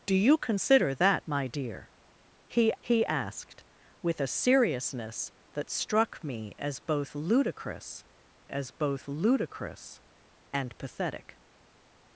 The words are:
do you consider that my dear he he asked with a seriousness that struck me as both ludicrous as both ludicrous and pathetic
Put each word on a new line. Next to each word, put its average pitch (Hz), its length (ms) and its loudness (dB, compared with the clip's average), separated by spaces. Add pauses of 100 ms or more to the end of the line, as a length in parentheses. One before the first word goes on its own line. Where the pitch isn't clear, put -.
do 190 80 2
you 233 240 6
consider 202 560 2
that 180 320 2
my 139 220 0
dear 120 440 -6 (540)
he 226 340 2
he 233 260 2
asked - 580 -6 (360)
with 170 200 -2
a 139 80 0
seriousness 139 1040 0 (220)
that - 160 -6
struck - 520 -2
me 113 340 -6
as 139 220 -4
both 143 380 -2
ludicrous 165 880 -2 (420)
as 139 220 -4
both 139 400 -2
ludicrous 156 920 -2 (520)
and 135 260 -4
pathetic - 640 -6 (760)